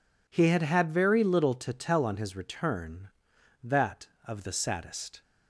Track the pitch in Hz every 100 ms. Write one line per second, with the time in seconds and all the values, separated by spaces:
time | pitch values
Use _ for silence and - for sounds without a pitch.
0 | _ _ _ - 165 175 151 180 165 165
1 | 190 226 208 180 147 127 - - - 165
2 | 117 98 104 95 90 - 165 98 82 82
3 | 98 _ _ _ _ _ 120 143 113 -
4 | - _ - 104 98 - - 90 - -
5 | - - _ _